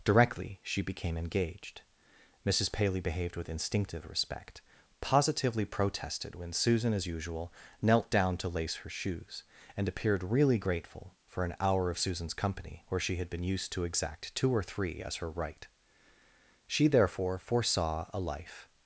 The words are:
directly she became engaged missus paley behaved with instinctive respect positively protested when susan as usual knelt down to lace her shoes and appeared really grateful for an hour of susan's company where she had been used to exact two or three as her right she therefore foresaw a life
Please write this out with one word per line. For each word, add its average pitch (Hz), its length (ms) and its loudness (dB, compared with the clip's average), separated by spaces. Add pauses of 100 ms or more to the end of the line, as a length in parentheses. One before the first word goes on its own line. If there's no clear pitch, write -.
directly 104 600 4
she - 180 -2
became 90 360 -2
engaged 85 640 -4 (640)
missus 92 260 0
paley 95 320 0
behaved 87 340 -2
with 85 140 -6
instinctive 82 600 -2
respect - 520 -4 (380)
positively 123 640 2
protested - 720 -2
when 85 200 -8
susan 117 400 4
as 92 140 0
usual 82 460 -6 (280)
knelt 110 280 4
down 92 280 4
to 92 120 -4
lace 82 280 -2
her - 120 -12
shoes - 540 -6 (340)
and 101 100 0
appeared 98 360 0
really 123 340 4
grateful - 580 -4 (120)
for - 160 -4
an 90 160 -2
hour 95 320 4
of 85 80 -4
susan's 87 340 -2
company - 540 -4
where 92 120 0
she 90 180 -2
had 87 120 -4
been 85 140 -4
used 92 280 -2
to 90 120 -2
exact 82 500 -4
two 131 200 2
or 107 100 2
three 85 380 -4
as - 160 -8
her 82 120 -6
right 78 380 -6 (960)
she - 220 2
therefore 95 500 4
foresaw 85 720 0
a 98 80 -4
life 76 480 -6 (180)